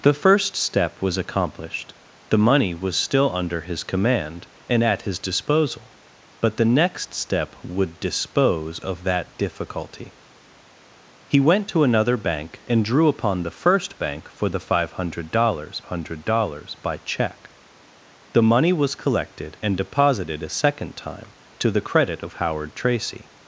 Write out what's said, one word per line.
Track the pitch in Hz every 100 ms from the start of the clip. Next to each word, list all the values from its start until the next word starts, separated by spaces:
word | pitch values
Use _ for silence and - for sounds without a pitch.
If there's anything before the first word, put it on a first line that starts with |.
The | 147
first | 143 190 202 -
step | - - 101 85 -
was | 95 90
accomplished. | 87 98 87 - 80 - - - - - -
The | 104
money | 107 143 98
was | 85 95 90
still | - 135 135
under | 92 87 82
his | 82 85
command | - 95 110 120 78 82 - - -
and | 120
at | 113 98
his | 104 90
disposal, | - - - 156 147 - - - - - - -
but | 113 -
the |
next | 113 127 180 - -
step | - - 90 78 -
would | - 90 92 85
dispose | 92 - - 143 131 82 78 85
of | - 85
that | 92 90 87 -
difficulty. | 95 - 87 82 - - - - - - - - - - - - - - -
He | 143
went | 139 196 202
to | 165
another | 135 113 110
bank | 120 98 78 78 - -
and | 117
drew | 107 131 160
upon | - 107 92
the | 85
first | - 175 190 - -
bank | 78 73 -
for | - 101
the | 90
five | - 87 82
hundred | - 90 82 80
dollars | 113 117 82 76 - -
hundred | 90 76 78
dollars | 92 113 95 73 - -
by | 85 78
check. | - - 110 - - - - - - - - - -
The | 120
money | 113 117 165
was | 175 139 -
collected | 143 104 76 - 78 -
and | 107 95
deposited | 98 - 143 113 80 78
a | 85
second | - 147 - 85 -
time | - 85 - - - -
to | 117
the | 101
credit | - 160 135 82
of | 87
Howard | - 87 78 78 -
Tracy. | 123 120 - - - -